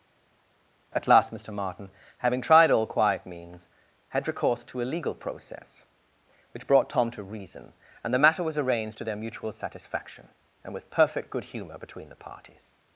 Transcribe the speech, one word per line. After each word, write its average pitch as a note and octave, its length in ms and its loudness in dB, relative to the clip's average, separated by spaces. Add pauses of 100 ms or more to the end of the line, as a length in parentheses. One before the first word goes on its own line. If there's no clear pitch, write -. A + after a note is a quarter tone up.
(960)
At B2+ 120 0
last A#2+ 240 8
Mister A2 200 -10
Martin, G2 380 -6 (300)
having B2 200 2
tried D#3+ 300 8
all A#2 160 4
quiet G#2 400 2
means, F2 420 -12 (420)
had C3 180 -2
recourse C3 380 -2
to B2 160 -8
a A#2+ 40 -2
legal C3 300 -4
process, - 720 -12 (680)
which - 160 -12
brought C3+ 220 6
Tom A#2+ 220 0
to G#2+ 120 -10
reason, F#2+ 500 -12 (300)
and A#2 100 -2
the C3 80 2
matter D#3+ 220 4
was D3+ 160 -2
arranged A#2 400 -2
to A2 80 -8
their G#2+ 100 -4
mutual A2 380 -6
satisfaction, - 760 -10 (360)
and G2+ 100 -10
with - 160 -10
perfect D3 400 2
good B2 160 -6
humour E2+ 320 -10
between D#2 320 -14
the - 120 -20
parties. - 520 -18 (220)